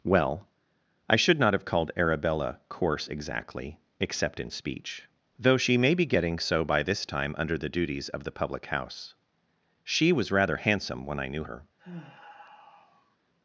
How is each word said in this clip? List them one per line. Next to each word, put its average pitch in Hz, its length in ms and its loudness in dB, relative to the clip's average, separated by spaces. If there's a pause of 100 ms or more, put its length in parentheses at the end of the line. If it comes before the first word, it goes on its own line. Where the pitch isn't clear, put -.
"Well, 85 440 2 (600)
I 110 80 6
should 165 220 4
not 113 160 4
have 98 120 -2
called 82 300 0
Arabella 80 640 0 (100)
coarse 78 380 -2
exactly, 69 720 -8 (220)
except - 400 -2
in 58 100 -8
speech, - 580 -10 (300)
though 131 200 4
she 123 200 2
may 127 160 4
be 175 140 0
getting 85 320 2
so 80 260 0
by 76 160 2
this - 240 -2
time 71 320 -4
under 80 200 -2
the 71 120 -6
duties 71 400 -4
of 71 140 -8
the 76 80 -8
public 67 360 -6
house. - 460 -8 (680)
She - 280 2
was 113 200 0
rather 95 260 4
handsome 69 480 0
when 71 140 -4
I 67 80 -4
knew 73 160 -4
her." 69 240 -10 (1800)